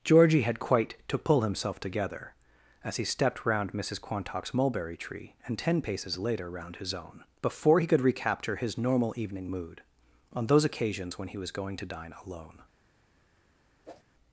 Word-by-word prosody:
Georgie 160 -1 +9
had 115 -1 0
quite 115 -3 +2
"to - - 0
pull 150 -5 +4
himself 105 -4 -2
together," - - -5 0.5
as - - -5
he - - -1
stepped - - 0
round 105 -4 +1
Missus - - -4
Quantock's - - -6
mulberry 125 -11 0
tree, - - -11
and 115 -3 -4
ten 165 +1 +2
paces 95 - -4
later 95 -3 -3
round 85 -1 -10
his 95 -2 -3
own, 90 -4 -11 0.2
before 155 +3 +5
he 170 -2 +3
could 160 -1 +6
recapture 130 -1 +1
his - - -4
normal 120 -2 +2
evening 95 -5 -6
mood, 90 -2 -8 0.5
on 115 -2 -3
those 150 +1 +8
occasions 100 - -2
when 95 -2 -8
he 100 - -10
was 90 -2 -5
going 95 -1 -6
to 100 - -8
dine 80 -1 -10
alone. 85 -4 -13
105 Hz, 170 wpm, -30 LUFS, 90-130 Hz, 0.5 s, Georgie